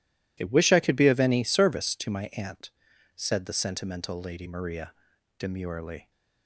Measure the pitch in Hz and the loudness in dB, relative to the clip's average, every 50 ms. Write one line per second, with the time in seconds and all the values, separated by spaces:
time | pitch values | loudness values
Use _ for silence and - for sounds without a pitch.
0 | _ _ _ _ _ _ _ _ - 92 117 151 175 - 190 170 - - 139 127 | _ _ _ _ _ _ _ _ -8 2 2 4 6 6 6 6 6 2 4 6
1 | 143 139 127 127 131 127 123 123 117 - - - 196 185 117 - - - - _ | 6 6 8 6 4 4 4 2 0 0 2 4 4 4 2 -2 -6 -6 -8 _
2 | - 107 101 95 101 - - - 101 90 - _ - - _ _ _ _ _ _ | -6 -6 -4 -4 -6 -8 -8 -8 -8 -8 -10 _ -18 -20 _ _ _ _ _ _
3 | _ _ _ - - - 113 98 92 101 - - - 98 92 - - 95 90 87 | _ _ _ -10 -4 -2 -2 -2 -2 -6 -6 -4 -4 -4 -6 -6 -6 -8 -8 -8
4 | 85 - 90 87 87 90 85 85 90 87 87 90 90 87 85 82 78 - _ _ | -8 -8 -8 -8 -8 -8 -10 -10 -10 -10 -8 -6 -6 -6 -6 -8 -10 -12 _ _
5 | _ _ _ _ _ _ _ _ - 95 92 95 92 87 85 82 82 82 82 85 | _ _ _ _ _ _ _ _ -8 -6 -6 -6 -6 -6 -6 -8 -8 -10 -12 -12
6 | _ _ _ _ _ _ _ _ _ | _ _ _ _ _ _ _ _ _